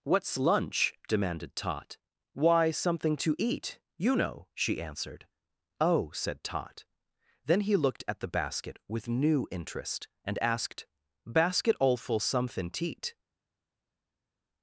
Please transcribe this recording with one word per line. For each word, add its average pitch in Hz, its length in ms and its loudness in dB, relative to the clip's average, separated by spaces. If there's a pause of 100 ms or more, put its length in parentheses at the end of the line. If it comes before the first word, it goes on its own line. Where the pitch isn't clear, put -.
"What's 175 340 0
lunch?" 135 560 2 (140)
demanded 87 480 0
Tot. - 420 -6 (360)
"Why 165 380 4
something 160 460 0
to 151 200 0
eat, - 420 -4 (180)
you 247 180 0
know," 90 380 -2
she - 280 -2
answered. 78 460 -10 (520)
"Oh," 147 320 2
said - 320 -6
Tot. - 420 -8 (600)
Then 180 160 4
he 202 140 2
looked 139 320 2
at 107 120 -4
the - 80 -4
basket - 500 -4 (100)
with 113 200 -4
new 135 440 2
interest - 560 -6 (180)
and 101 160 -2
asked, - 460 -2 (380)
"Basket 170 540 2
all 131 180 6
full 113 220 0
somefin' 120 520 -2
t'eat?" - 440 -6 (1500)